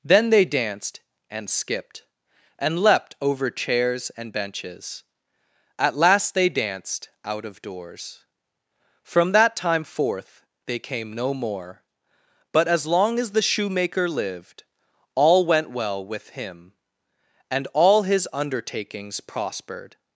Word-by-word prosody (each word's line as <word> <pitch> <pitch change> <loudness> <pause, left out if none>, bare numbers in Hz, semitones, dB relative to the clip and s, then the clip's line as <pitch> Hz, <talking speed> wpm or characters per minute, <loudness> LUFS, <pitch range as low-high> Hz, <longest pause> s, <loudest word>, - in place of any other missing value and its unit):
Then 230 +3 +6
they 215 -4 +7
danced 115 - -3 0.3
and 110 -1 -8
skipped - - -4 0.5
and 165 +2 -1
leapt 210 +2 +4
over 140 -2 0
chairs 125 +1 -1
and 115 -2 -11
benches. 100 -3 -7 0.7
At - - +1
last 185 +6 +5
they 185 -1 +4
danced 95 - -4 0.2
out 105 +1 -6
of 100 -4 -13
doors. 90 -2 -12 0.8
From 170 +1 +2
that 225 +2 +6
time 165 -4 0
forth - - -5 0.2
they 120 -1 -4
came 115 -5 -7
no 125 +4 -2
more, 100 -8 -7 0.7
but 160 +2 +4
as 170 -3 +2
long 195 +9 +2
as 240 -4 -3
the 220 +1 +2
shoemaker 185 -3 +1
lived 95 - -6 0.5
all 165 +7 +6
went 160 -2 +2
well 105 -6 -4
with 105 +2 -9
him, 90 +1 -11 0.8
and 135 +1 -2
all 190 +8 +6
his 195 -1 +1
undertakings 110 -7 -6
prospered. - - -8
135 Hz, 130 wpm, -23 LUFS, -, 0.8 s, they